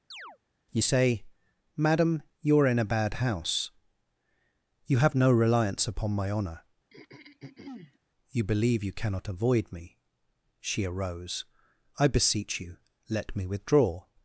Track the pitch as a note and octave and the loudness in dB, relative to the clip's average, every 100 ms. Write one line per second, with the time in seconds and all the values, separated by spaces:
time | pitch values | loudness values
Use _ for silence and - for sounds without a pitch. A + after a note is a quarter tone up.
0 | _ C6+ C6+ D#5+ _ _ _ A#2 - C3 | _ -20 -20 -20 _ _ _ -2 0 2
1 | B2+ A2+ - _ _ _ _ - D#3 D#3+ | 2 0 -8 _ _ _ _ -2 0 2
2 | E3 D#3+ - _ D3 D3 C#3 A#2+ G#2+ A2+ | 2 0 -6 _ 4 6 6 2 2 0
3 | G#2+ - B2+ F#2+ D#2+ - - _ _ _ | 0 0 -2 -2 -4 -6 -6 _ _ _
4 | _ _ _ _ _ _ _ _ - B2+ | _ _ _ _ _ _ _ _ -2 2
5 | D3+ C3 C3 A#2+ A2+ A#2 G#2+ F#2+ - - | 2 4 4 6 4 2 0 -2 -4 -4
6 | A2 G2+ G2 G#2 F#2+ E2 _ _ _ - | -2 -2 -2 -2 -4 -8 _ _ _ -20
7 | - - - _ - - C#4+ A#3+ D#3+ _ | -20 -20 -20 _ -20 -16 -16 -16 -18 _
8 | _ _ _ A#2+ G2+ G#2+ A#2+ A#2 G2+ - | _ _ _ -6 -2 0 0 0 -4 -4
9 | G#2+ F#2+ - F2+ A#2+ A#2+ G#2 E2+ F2 _ | -4 -4 -6 -2 2 2 0 -12 -16 _
10 | _ _ _ _ _ _ - - F#2 F2+ | _ _ _ _ _ _ -8 -4 -4 -4
11 | F#2 F2 F2+ - - _ _ _ _ - | -6 -6 -10 -12 -12 _ _ _ _ 0
12 | C#3+ B2 - G#2+ G2+ - F2+ F2 _ _ | 2 4 2 -2 -4 -8 -10 -18 _ _
13 | - A2 - G#2 F#2 G2+ - D3 G#2+ E2+ | -4 -4 -2 -6 -4 -6 2 2 4 -2
14 | _ _ | _ _